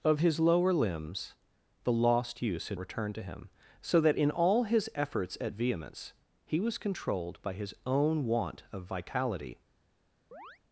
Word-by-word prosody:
Of 155 -1 +4
his 165 -1 +3
lower 175 +3 +5
limbs 90 - -2 0.5
the 125 - +2
lost 120 0 +2
use 100 -8 -2
had 100 -3 -5
returned 105 +3 -5
to - - -7
him, - - -11 0.3
so 170 - +4
that 155 -1 +5
in 145 - +4
all 185 +10 +4
his 225 0 +2
efforts 145 -10 -2
at - - -3
vehemence 105 - -4 0.3
he 155 - +1
was 230 +4 -1
controlled 95 - -3
by 100 - -3
his 100 0 -7
own 145 +3 +2
want 115 0 -1
of 95 -2 -8
vitality. 90 - -4
120 Hz, 155 wpm, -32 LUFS, 95-160 Hz, 0.5 s, lower